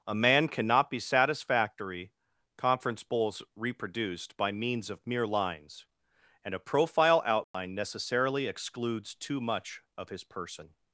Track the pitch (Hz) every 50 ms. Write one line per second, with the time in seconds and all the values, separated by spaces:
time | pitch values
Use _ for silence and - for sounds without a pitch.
0 | _ - 107 107 117 123 131 143 160 156 - - 110 110 117 131 139 - 135 120
1 | - - 139 127 131 143 156 - - - 131 117 110 104 _ - 104 95 90 87
2 | 90 98 _ _ _ _ _ _ _ _ _ - - 127 127 127 - 131 113 -
3 | - _ 123 117 110 107 101 - - _ _ 104 113 123 120 - 113 95 87 113
4 | 110 98 87 85 - - - - 104 101 101 104 113 123 123 117 101 98 101 -
5 | _ 120 123 123 117 107 104 104 98 90 82 76 76 78 - - - _ _ _
6 | _ _ _ _ _ _ _ _ _ 101 92 92 _ - - 139 165 160 - 170
7 | 160 165 165 165 - 117 110 110 - _ - 92 92 92 95 101 104 - - 104
8 | - - 127 123 131 135 135 143 135 107 - - - - - 123 120 117 117 110
9 | 104 - - _ - - 143 139 120 117 110 92 - - - - _ _ _ -
10 | 92 - 101 92 - _ - 98 87 - - - 80 80 80 _ _ _